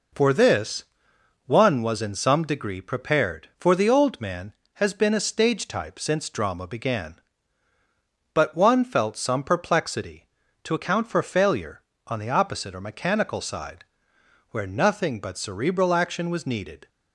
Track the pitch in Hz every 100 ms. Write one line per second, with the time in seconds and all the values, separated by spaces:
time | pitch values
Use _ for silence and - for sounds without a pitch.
0 | _ - 139 135 240 123 107 - - _
1 | _ _ _ _ - 151 214 131 113 110
2 | 107 98 - 151 151 147 107 92 - -
3 | - 151 101 80 - _ 175 180 208 269
4 | 285 - 101 90 101 _ _ - 202 185
5 | 214 214 - - 226 233 - 101 78 -
6 | - 156 - - 101 87 90 117 135 117
7 | 78 80 _ _ _ _ _ _ _ _
8 | _ _ _ - 156 160 208 254 247 127
9 | 107 - - 127 139 175 - 165 - 117
10 | 87 78 _ _ _ _ - 160 - 202
11 | 226 180 - 180 196 127 78 - _ _
12 | - 110 107 151 196 - 101 92 101 -
13 | 170 214 - 104 - 90 73 78 - _
14 | _ _ _ _ _ 113 95 101 196 196
15 | 170 110 98 90 - 95 143 190 185 170
16 | 175 - 170 170 135 113 87 76 - _
17 | _